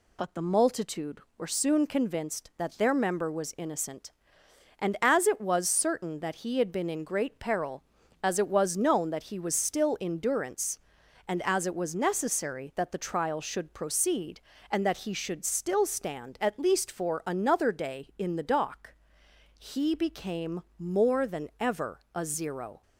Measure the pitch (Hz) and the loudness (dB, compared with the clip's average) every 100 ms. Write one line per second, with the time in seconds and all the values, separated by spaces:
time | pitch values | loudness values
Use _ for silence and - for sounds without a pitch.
0 | _ - 180 170 170 196 247 - 202 - | _ -8 -6 -4 2 6 4 4 -6 -6
1 | 147 147 _ - 170 - 277 302 294 277 | -8 -10 _ -12 -6 0 4 4 4 2
2 | 226 165 156 - - - 170 - 226 277 | 0 0 -4 -8 -12 -6 -6 2 4 4
3 | 196 175 160 160 151 - 160 151 - 135 | 2 0 -2 -2 -6 -6 -6 -4 -6 -8
4 | - _ _ _ _ _ _ _ 202 196 | -18 _ _ _ _ _ _ _ -2 2
5 | 240 330 359 - 196 180 180 - 320 330 | 4 6 4 2 2 2 2 0 0 -2
6 | 170 151 165 - 233 254 214 185 170 156 | -4 -6 -6 -6 -4 0 0 0 -2 -4
7 | 156 190 220 _ 233 202 143 131 _ _ | -2 -2 -2 _ -2 0 -2 -6 _ _
8 | _ _ 190 185 185 196 196 180 269 240 | _ _ 0 2 4 4 4 4 4 4
9 | 160 156 - 196 170 - - - 202 - | 2 -4 -6 -6 -2 0 0 2 2 2
10 | 180 165 220 262 131 - - - _ _ | -2 -2 0 0 -2 -4 -6 -6 _ _
11 | _ - - 180 180 190 180 175 170 175 | _ -18 -4 -2 2 0 0 -2 -4 0
12 | 311 415 254 - 151 131 139 - 180 175 | 0 2 0 -2 -2 -6 -6 -4 -2 -4
13 | - 180 160 156 - 190 160 - 156 - | -4 -2 0 -2 -4 -6 -6 -8 -4 0
14 | 370 294 156 - _ - - 202 196 180 | 2 0 -2 -12 _ -20 -4 0 2 0
15 | 214 190 - 160 - - - 392 403 - | -4 -6 -4 -4 -2 -2 0 2 2 0
16 | 170 135 120 - 208 208 349 190 - - | -6 -6 -10 -2 -2 2 2 2 0 -2
17 | 175 160 - 180 226 349 269 165 147 135 | -2 0 -2 0 2 4 2 0 -6 -6
18 | 143 - 185 165 147 277 - - - _ | -14 -6 -4 -4 0 0 0 -6 -20 _
19 | _ _ _ _ _ _ - 269 302 320 | _ _ _ _ _ _ -8 -2 0 0
20 | 330 - 190 170 165 175 - - 175 190 | -2 -4 -6 -4 -4 -6 -8 -10 0 4
21 | 233 254 262 170 151 _ 240 185 127 - | 4 4 0 -4 -8 _ -2 0 -4 -6
22 | _ 170 160 151 160 135 113 - _ | _ -6 -4 -4 -4 -4 -8 -12 _